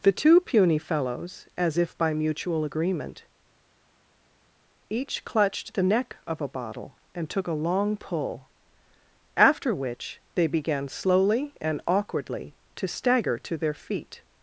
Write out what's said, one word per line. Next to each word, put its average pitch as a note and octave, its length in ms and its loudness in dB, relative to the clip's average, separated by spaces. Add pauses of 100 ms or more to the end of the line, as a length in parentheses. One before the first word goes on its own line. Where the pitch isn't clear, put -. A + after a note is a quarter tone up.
The G3 80 8
two E4 300 6
puny F3+ 380 4
fellows, D3 760 -4
as E3+ 220 0
if E3+ 180 0
by D#3+ 200 0
mutual D#3 500 -2
agreement, D#3 640 -4 (1600)
each - 360 -6
clutched - 500 -2
the F#3 80 2
neck G#3 320 0 (100)
of D#3+ 160 -6
a C#3+ 60 -4
bottle A#2+ 480 -8 (180)
and E3+ 160 -6
took F#3+ 200 -4
a D#3 120 -2
long G3 360 0
pull, C3 520 -6 (840)
after A#3+ 400 4
which C3 460 -8 (140)
they E3+ 120 4
began C#3+ 400 -2
slowly G3+ 760 2
and D#3 280 -2
awkwardly D3+ 680 -2 (220)
to F#3+ 100 -4
stagger G#3 500 0
to - 200 -6
their. D3+ 160 -2
feet. - 500 -8 (200)